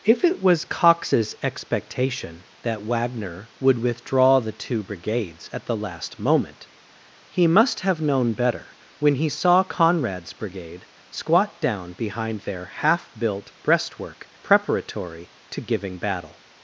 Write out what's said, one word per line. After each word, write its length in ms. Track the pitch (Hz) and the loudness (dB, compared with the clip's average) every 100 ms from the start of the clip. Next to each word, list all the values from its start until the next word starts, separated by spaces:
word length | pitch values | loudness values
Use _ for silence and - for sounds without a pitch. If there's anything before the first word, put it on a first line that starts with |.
If 200 | - 247 | 4 4
it 180 | 339 - | 4 2
was 240 | 185 165 | 2 2
Cox's 680 | - - 170 170 - 127 107 - | 0 4 4 4 2 0 0 -4
expectation 1000 | 139 131 - 110 - - 131 - 90 82 - - | -6 -6 -4 -4 -4 -2 -2 -2 -10 -14 -20 -8
that 180 | 117 107 | -6 -4
Wagner 680 | 107 117 123 123 98 87 110 - | -2 -2 -2 -4 -6 -8 -14 0
would 200 | 135 120 | 2 4
withdraw 600 | 120 120 - 131 131 135 | 0 -2 -2 4 6 6
the 120 | 110 | 2
two 300 | 107 - 117 | -8 -4 -4
brigades 680 | 98 92 101 117 92 80 - | -4 -6 -2 -2 -4 -10 -12
at 140 | 123 - | -10 -4
the 100 | 110 | -4
last 420 | 104 82 - - | -4 -8 -12 -4
moment, 500 | 110 156 92 - - _ _ - - _ _ | 2 2 0 -10 -20 _ _ -20 -20 _ _
he 180 | - 170 | 0 4
must 360 | 175 247 - | 4 2 0
have 180 | 196 160 | -2 0
known 320 | 156 135 120 | 0 2 2
better 460 | 113 123 90 - - - - | 2 0 -2 -12 -20 -20 0
when 180 | 147 135 | 2 2
he 120 | 156 | -2
saw 340 | - 180 180 | 0 4 4
Conrad's 720 | 185 - 170 175 117 92 85 | 2 2 2 4 0 -4 -10
brigade 540 | - 101 92 82 90 - - - | -10 -8 -8 -10 -12 -16 -20 -16
squat 500 | - - 165 208 - | -10 2 2 2 -2
down 320 | 139 101 90 | -2 -2 -6
behind 500 | 90 107 113 113 107 | -6 -6 -4 -4 -4
their 300 | 104 92 90 - | -6 -8 -8 -2
half 340 | 151 170 - 110 | 0 0 -4 -2
built 340 | 113 98 - - | -2 -2 -8 -6
breastwork 680 | - 160 - - 90 - - - | 0 0 0 -10 -12 -12 -20 -20
preparatory 920 | - 208 - 104 - - 90 82 87 - _ | 2 2 4 -2 -2 -8 -8 -10 -16 -20 _
to 100 | - | -10
giving 380 | 110 110 98 90 | -2 -2 -2 -4
battle. 420 | 101 92 78 - - _ | -4 -4 -6 -20 -20 _